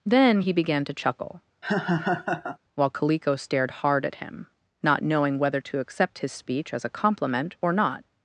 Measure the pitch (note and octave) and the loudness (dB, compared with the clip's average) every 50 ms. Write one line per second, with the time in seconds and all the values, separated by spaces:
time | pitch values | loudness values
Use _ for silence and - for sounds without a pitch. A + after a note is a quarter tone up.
0 | _ G#3 A#3 C4 C4+ B3 G#3+ G3 F#3 F#3+ F3 F3 D#3+ E3 D3+ C#3+ C#3+ - D3 - | _ 4 6 6 8 8 6 4 2 2 2 2 2 2 0 0 0 -2 -6 -2
1 | - B2+ B2 - - - - F3 _ _ _ _ - - G3+ F#3+ - - F3 D#3+ | -2 -2 -2 -2 -10 -10 -10 -18 _ _ _ _ -4 -2 -2 -2 0 0 -2 0
2 | - G3 F3 E3+ - - E3+ - - B2+ - _ _ _ _ - C#3 C#3 - - | 2 0 -2 -2 -2 -6 -6 -6 -6 -12 -14 _ _ _ _ 0 0 0 0 0
3 | D3+ D3+ D#3+ D#3+ - D3 C#3 C3+ - - - C3+ C3 B2+ - - - C#3+ C#3+ C#3 | 0 0 0 0 0 -2 -2 -2 -4 -2 0 0 0 -2 -4 -2 0 2 2 2
4 | C3+ C#3+ - - C3+ - - - - _ _ _ _ _ _ _ - D#3 C#3+ - | 0 -4 -6 -8 -14 -14 -12 -16 -16 _ _ _ _ _ _ _ 0 2 2 2
5 | - D3+ D#3 D3+ C#3+ C#3+ C#3 C3+ C#3+ C#3+ C#3+ C#3 - - - C#3 B2+ - - - | 2 0 2 2 2 2 2 0 0 0 0 -2 -6 -4 -4 -4 -4 -6 0 -2
6 | F#3 - _ - - C3 - - - - B2+ C#3 D#3+ - - A#2+ - A#2+ - - | -2 -2 _ -8 -8 -8 -8 -10 -8 -4 -4 -4 -4 -6 -8 -6 -6 -6 -6 0
7 | - G#3+ G#3+ - D3 C3 B2 B2 C#3+ F3+ - _ - F3 E3+ G3+ G#3 C#3 C3 - | 0 0 0 0 -2 -2 0 -2 -2 -4 -6 _ -2 0 2 2 0 0 -2 -6
8 | - _ _ _ | -14 _ _ _